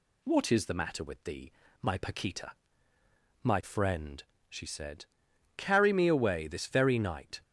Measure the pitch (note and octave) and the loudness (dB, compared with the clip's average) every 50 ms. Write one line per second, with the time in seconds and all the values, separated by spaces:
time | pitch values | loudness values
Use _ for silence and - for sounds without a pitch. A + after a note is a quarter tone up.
0 | _ _ _ _ _ C4 E4 D4 - - A#2+ A2 - - F2+ F2 E2 - - - | _ _ _ _ _ 2 2 2 4 4 2 2 2 -2 -4 -4 -4 -4 -6 -8
1 | D#2+ D2 C#2 _ _ - D2+ C2+ C2+ C2+ _ _ _ _ _ _ - G#2 F#2 F#2 | -8 -8 -10 _ _ -10 -10 -10 -12 -16 _ _ _ _ _ _ -4 -2 -2 -2
2 | - - - - - - - - - - - _ _ _ _ _ _ _ _ _ | -6 -8 -6 -6 -6 -6 -6 -8 -14 -14 -16 _ _ _ _ _ _ _ _ _
3 | _ _ _ _ _ _ _ _ - A#2+ G#2 F#2 - - - G#2+ G2+ F#2+ F#2 E2 | _ _ _ _ _ _ _ _ 0 0 0 0 -2 -4 -2 0 2 2 0 -2
4 | D#2 D2 D2 - - _ _ _ _ _ - - - - - - D#2 D2 D2 C#2+ | -4 -10 -12 -14 -16 _ _ _ _ _ -14 -14 -12 -12 -10 -10 -10 -10 -10 -14
5 | - _ _ _ _ _ _ _ _ _ _ - - - G3 G3 G3+ G#3 G3+ F#3 | -18 _ _ _ _ _ _ _ _ _ _ -10 -2 2 4 6 6 6 6 4
6 | F3 E3+ D#3+ C#3 A#2 G#2 F2+ E2 D#2 D2+ D#2 - - - - C3 C3 C3+ B2+ A#2 | 4 4 4 4 4 2 2 0 -2 -6 -6 -8 -10 0 2 4 4 4 4 2
7 | G#2+ F#2 D#2+ C#2+ C2 _ - - _ _ | 0 -2 -4 -6 -10 _ -16 -16 _ _